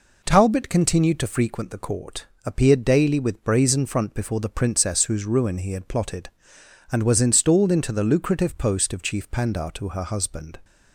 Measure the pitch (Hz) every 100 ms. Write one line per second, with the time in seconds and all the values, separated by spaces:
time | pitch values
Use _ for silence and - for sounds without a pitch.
0 | _ _ - 180 226 254 - 175 165 170
1 | 160 156 107 - 117 - 104 101 - 95
2 | - - - _ - - 131 139 120 135
3 | 151 147 123 101 - 113 135 135 135 127
4 | 107 - - 110 107 - 120 110 101 85
5 | - 107 101 123 113 92 95 95 - 120
6 | 107 92 - _ _ - - - - 120
7 | 113 113 123 117 - 175 202 175 - 104
8 | 107 165 - 180 175 - 113 95 - 98
9 | - 101 - 120 120 92 80 - 101 92
10 | 90 107 - 90 80 82 _ _ _